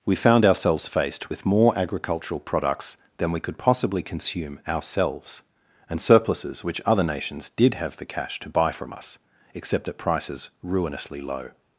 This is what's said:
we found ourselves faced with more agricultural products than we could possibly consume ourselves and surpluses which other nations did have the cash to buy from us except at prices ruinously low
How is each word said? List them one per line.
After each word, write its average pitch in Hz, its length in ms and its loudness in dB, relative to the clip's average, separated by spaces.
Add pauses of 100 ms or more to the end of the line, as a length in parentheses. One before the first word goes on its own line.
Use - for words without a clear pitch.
we - 100 4
found 117 300 6
ourselves 90 420 4
faced - 440 -4
with - 160 -10
more 107 320 6
agricultural 87 640 -4
products - 560 -4 (200)
than 85 160 0
we 82 80 -2
could - 160 -8
possibly 98 460 2
consume 78 640 -6
ourselves 78 760 -2 (460)
and 85 120 -4
surpluses 90 640 4
which 87 220 -6
other 107 180 4
nations 73 480 -6
did 117 240 4
have 85 220 -8
the - 80 -12
cash - 360 -8
to - 80 -12
buy 80 220 2
from - 220 -12
us - 260 -14 (360)
except - 340 -2
at 87 100 -8
prices 78 540 -4 (120)
ruinously 80 580 -4
low 67 300 -8 (280)